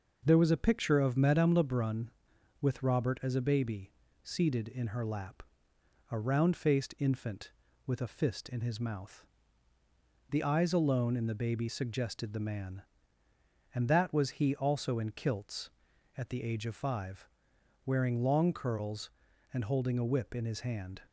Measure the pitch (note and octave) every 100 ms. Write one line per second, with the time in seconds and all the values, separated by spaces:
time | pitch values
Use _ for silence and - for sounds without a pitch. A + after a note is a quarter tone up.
0 | _ _ B2+ E3 E3 E3 - - - D3
1 | C3+ B2 C#3 D3+ E3 E3+ C#3+ B2 A2 A2
2 | A#2 _ _ _ _ _ C#3+ - C3 B2+
3 | B2 C3 C3 C3 B2+ C#3+ A#2+ G#2 F#2+ _
4 | _ _ - - E3 B2 A2 B2+ A#2 A#2
5 | A2+ G#2 F#2+ - - _ _ _ _ _
6 | _ A2 A2+ C#3 E3+ E3+ D#3 C#3 - -
7 | C#3 B2+ A#2 F#2+ - _ _ _ - B2
8 | A#2+ - C#3+ - - B2 A#2+ G#2+ A#2 G2+
9 | F#2+ - _ _ _ _ _ _ _ _
10 | _ _ _ C#3+ C#3+ D3+ F3 F3 D3+ C3
11 | A#2+ B2 A2+ G#2+ A#2 A#2 A#2 - B2 A2
12 | A2+ - A2 G#2+ G#2+ G#2 F#2+ F#2+ - _
13 | _ _ _ _ _ _ _ B2+ A#2+ D#3+
14 | F3+ D3+ C3+ - C#3+ C#3 C3+ C#3+ - A#2
15 | A2 - D3+ G#2 - - - _ _ _
16 | _ - A#2+ B2 A#2 A2+ A2+ A2 C#3 A#2
17 | F#2+ F#2+ - _ _ _ _ _ - C3
18 | B2+ A#2 B2+ D3 F3 - B2+ A2+ G#2 G#2+
19 | - _ _ _ _ C3 G#2 C3+ B2+ B2
20 | A#2+ C3+ G#2 B2 A#2 A2 B2 A2 F#2 F#2+
21 | -